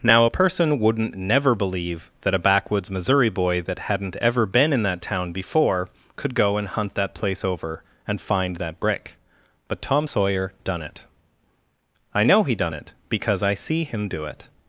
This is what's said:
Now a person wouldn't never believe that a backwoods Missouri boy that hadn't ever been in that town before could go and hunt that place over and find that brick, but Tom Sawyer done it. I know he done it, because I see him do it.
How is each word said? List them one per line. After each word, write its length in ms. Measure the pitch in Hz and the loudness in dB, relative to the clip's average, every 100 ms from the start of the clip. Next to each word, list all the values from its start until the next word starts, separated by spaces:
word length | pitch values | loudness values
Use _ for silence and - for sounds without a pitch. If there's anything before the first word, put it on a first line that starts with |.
Now 220 | 131 117 | 6 6
a 60 | 117 | 6
person 500 | - 185 - 160 139 | 4 0 4 2 4
wouldn't 360 | 107 113 110 95 | 2 2 -2 -4
never 380 | 95 127 143 | 0 2 2
believe 560 | 107 98 92 87 82 - _ | 2 0 -2 -4 -6 -10 _
that 120 | - | -2
a 60 | 95 | 2
backwoods 500 | 98 98 - 104 92 | 4 2 2 -2 -2
Missouri 400 | 95 90 139 117 | -4 0 2 2
boy 320 | 95 90 90 | 2 0 0
that 180 | 85 90 | -2 -6
hadn't 360 | - 101 98 - | -2 -2 -2 -4
ever 280 | 120 120 104 | -4 -2 0
been 260 | 113 156 | 2 2
in 100 | 135 | 2
that 180 | 104 90 | 0 -4
town 300 | - 95 90 | -4 -4 -2
before 580 | 90 - 156 127 92 90 _ _ - | -6 -2 0 2 0 -4 _ _ -8
could 180 | 139 | -4
go 220 | 120 101 104 | 0 0 0
and 120 | 101 | -4
hunt 280 | - 104 - | -4 -4 -2
that 180 | 98 | -4
place 300 | - 101 95 | -2 -4 -2
over 400 | 95 90 82 78 _ _ - | -2 -2 -6 -8 _ _ -6
and 120 | 101 | -6
find 360 | - 98 92 87 | 0 0 0 -2
that 240 | 85 85 | -6 -2
brick, 360 | 104 101 - - _ _ _ _ _ | -2 -2 -8 -20 _ _ _ _ _
but 140 | 104 | -8
Tom 260 | - 139 | 0 0
Sawyer 480 | 151 - 98 95 95 _ | 2 0 2 0 -4 _
done 180 | - 87 | -6 -4
it. 220 | 76 - - _ _ _ _ _ _ _ _ _ _ | -6 -14 -20 _ _ _ _ _ _ _ _ _ _
I 100 | 104 | 2
know 200 | 113 208 | 4 4
he 120 | 156 | 2
done 200 | 104 87 | 0 -2
it, 200 | 80 - _ _ | -4 -10 _ _
because 320 | 104 - 98 | -2 0 0
I 120 | 101 | 0
see 300 | 101 - 160 | -2 -2 -4
him 240 | 160 107 104 | -2 -4 -4
do 180 | 80 | -4
it. 220 | 76 - - _ | -6 -10 -18 _